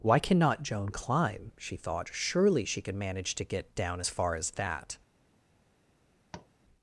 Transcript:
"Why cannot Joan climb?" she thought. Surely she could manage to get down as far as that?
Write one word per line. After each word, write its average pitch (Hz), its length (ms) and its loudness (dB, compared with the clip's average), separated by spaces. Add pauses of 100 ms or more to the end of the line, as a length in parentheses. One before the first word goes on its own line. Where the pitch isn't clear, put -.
"Why 113 180 6
cannot 160 440 4
Joan 101 260 -2
climb?" 107 680 -2
she - 200 -10
thought. 85 340 -6
Surely 175 540 2
she - 160 -2
could 101 140 -6
manage 95 400 -4
to - 80 -4
get - 320 -6
down 90 260 -2
as 90 100 -4
far 87 260 0
as 80 160 -4
that? 87 460 -6 (1900)